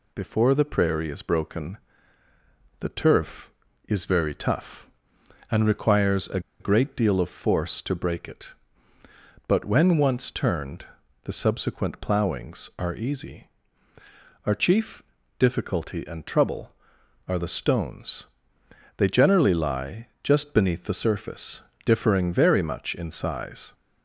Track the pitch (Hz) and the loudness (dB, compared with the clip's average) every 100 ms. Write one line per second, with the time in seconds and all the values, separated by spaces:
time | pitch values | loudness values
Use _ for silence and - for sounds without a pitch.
0 | _ - 92 110 123 139 147 - 85 80 | _ -12 -6 0 2 2 0 2 2 0
1 | 80 71 - 82 80 85 76 104 _ _ | -4 -6 -2 -2 -2 -8 -8 -12 _ _
2 | _ _ _ _ _ _ _ _ - - | _ _ _ _ _ _ _ _ -8 0
3 | 160 110 82 - - _ _ _ _ 101 | 2 2 0 -12 -20 _ _ _ _ -4
4 | - 90 78 73 - 87 - - - _ | 0 0 0 -2 -2 -2 -6 -20 -20 _
5 | _ _ _ - - 110 107 104 - 104 | _ _ _ -20 -4 0 2 2 2 4
6 | 101 98 - 95 - _ - 104 135 - | 4 0 -2 -6 -6 _ 2 2 2 0
7 | 110 95 87 - 113 90 82 - - 90 | 2 2 0 -2 0 0 0 -6 -4 -2
8 | 90 85 - - - - _ _ _ _ | -2 -4 -8 -16 -18 -18 _ _ _ _
9 | - - - - - 98 - 113 180 165 | -20 -20 -20 -20 0 0 2 4 4 4
10 | 139 123 - - 127 82 69 82 - - | 2 0 -4 -2 0 0 -4 -10 -16 -20
11 | _ _ - - 113 113 - - 92 - | _ _ -4 0 0 0 -4 -2 -4 -4
12 | - 104 101 67 58 - - - 90 80 | -2 0 0 -2 -8 -10 -10 -6 -6 -4
13 | 117 143 - - - _ _ _ _ - | -4 -4 -8 -14 -20 _ _ _ _ -20
14 | - - - _ - 104 - 208 214 - | -20 -20 -20 _ -2 0 2 2 0 -14
15 | _ _ _ _ 123 - - 87 - 87 | _ _ _ _ 2 2 -2 -4 -4 -8
16 | 69 82 - 151 120 58 - _ _ _ | -6 -10 -2 2 2 0 -10 _ _ _
17 | _ _ - 90 85 - - 127 71 50 | _ _ -6 -4 -2 -2 0 0 -2 -8
18 | - - - _ _ _ _ - - - | -12 -12 -14 _ _ _ _ -20 -20 -2
19 | 98 - 147 196 117 85 76 65 67 101 | 2 4 4 6 4 2 0 -2 -6 -10
20 | 120 _ - 147 - - 95 85 - - | -16 _ 0 0 4 2 2 -2 -4 -2
21 | 113 101 - - - - _ _ - 113 | 0 -2 -6 -8 -8 -10 _ _ 2 2
22 | 113 98 90 92 175 123 82 58 - - | 4 2 2 2 2 2 0 -4 -8 -8
23 | 82 - 85 67 50 - - _ _ _ | -6 -4 -4 -4 -8 -12 -14 _ _ _